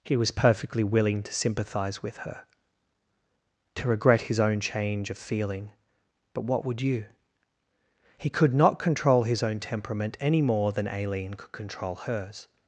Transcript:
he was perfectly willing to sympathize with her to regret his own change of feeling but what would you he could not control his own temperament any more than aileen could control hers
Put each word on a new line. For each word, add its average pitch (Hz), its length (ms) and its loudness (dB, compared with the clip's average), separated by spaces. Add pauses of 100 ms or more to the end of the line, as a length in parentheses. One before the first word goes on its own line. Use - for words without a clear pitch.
he 147 120 0
was 117 160 2
perfectly - 520 2
willing 104 400 2
to - 100 -10
sympathize 101 680 -4
with - 140 -8
her - 260 -12 (1300)
to - 120 -2
regret 117 340 6
his 110 180 -2
own 107 200 4
change 104 500 -4
of 98 80 -8
feeling 101 540 -4 (600)
but 120 100 -4
what 123 220 -2
would 120 160 -4
you 127 240 -2 (1120)
he - 120 -4
could 147 240 4
not 165 280 4
control 135 420 4
his 113 200 0
own 107 180 -2
temperament 107 580 -6
any 156 220 2
more 107 320 2
than 104 160 -2
aileen 101 460 -4
could - 180 -18
control 98 420 -8
hers 104 540 -8 (180)